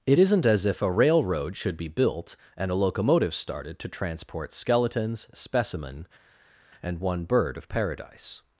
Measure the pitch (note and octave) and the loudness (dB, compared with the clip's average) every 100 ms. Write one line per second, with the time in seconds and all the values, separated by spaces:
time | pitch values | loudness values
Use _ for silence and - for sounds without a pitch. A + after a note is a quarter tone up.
0 | - C#3+ F#3+ G3 A#2+ G#2 G2+ - G2 F2+ | 4 4 6 6 4 4 2 0 0 4
1 | C#3 E3 G2 D#2+ D2 G2+ G2+ E2+ E2 D#2+ | 4 4 2 0 -2 -2 -4 -4 -4 2
2 | B2 D2 - - - - F#2+ F#2 G2 F#2+ | 2 2 -10 -18 -20 -6 -2 2 2 2
3 | A2 E3 F2+ - - D2 C#2+ D#2+ F2+ - | 2 4 2 -2 -6 -8 -10 -10 -12 -6
4 | F#2 E2 - E2+ D2+ - - A#2+ A#2+ A#2 | -6 -6 -8 -8 -6 -6 0 2 2 -2
5 | A2 A2+ - - - B2 A2+ F2 C#2 C#2 | -4 -6 -10 -12 -2 -2 -2 -6 -8 -10
6 | F2 _ _ _ _ _ _ - F2+ E2+ | -14 _ _ _ _ _ _ -10 -6 -2
7 | F#2 F2 E2 B2 D#2 C2 - A#2+ G2 D2+ | -2 -2 0 0 0 -6 -6 -2 -2 -4
8 | - - - - _ | -12 -14 -12 -14 _